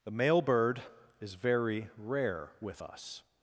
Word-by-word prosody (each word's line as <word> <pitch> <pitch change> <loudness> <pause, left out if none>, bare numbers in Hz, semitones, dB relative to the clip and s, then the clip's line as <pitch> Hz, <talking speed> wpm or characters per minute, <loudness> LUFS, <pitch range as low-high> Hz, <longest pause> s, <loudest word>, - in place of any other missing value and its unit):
The 110 - -11
male 140 +10 +4
bird 125 -2 +2 0.4
is 105 -3 -11
very 110 0 0
rare 130 +5 -4
with - - -10
us. - - -12
120 Hz, 140 wpm, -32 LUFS, 110-130 Hz, 0.4 s, male